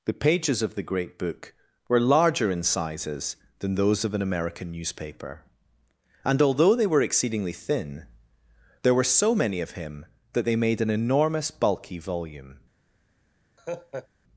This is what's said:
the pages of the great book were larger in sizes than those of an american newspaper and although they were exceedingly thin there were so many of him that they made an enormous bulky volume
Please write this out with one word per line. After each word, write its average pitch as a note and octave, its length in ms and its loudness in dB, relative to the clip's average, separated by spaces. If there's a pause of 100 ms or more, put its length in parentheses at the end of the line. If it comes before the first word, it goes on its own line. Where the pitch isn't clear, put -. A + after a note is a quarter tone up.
the A2 80 -2
pages D3+ 480 0
of G#2+ 140 -4
the G2 80 -4
great F2+ 360 -4
book - 340 -6 (340)
were A#2+ 120 4
larger C#3 500 4
in F2 140 0
sizes D#2 720 -4 (240)
than G2 160 -2
those G2+ 280 2
of G2+ 100 -2
an G2+ 80 -2
american F2 500 -4
newspaper D#2 720 -10 (800)
and C3+ 180 2
although D3 340 6
they A#3 120 0
were D#3 140 4
exceedingly G#2+ 520 -2
thin D#2 540 -6 (760)
there B2 120 6
were B2 80 2
so A3 320 2
many G#2 260 0
of E2 100 -6
him D2+ 340 -10 (280)
that A#2+ 120 0
they A#2 100 2
made A2+ 260 0
an A2 80 0
enormous C#3+ 600 0
bulky F#2+ 480 -2
volume D#2 600 -8 (1800)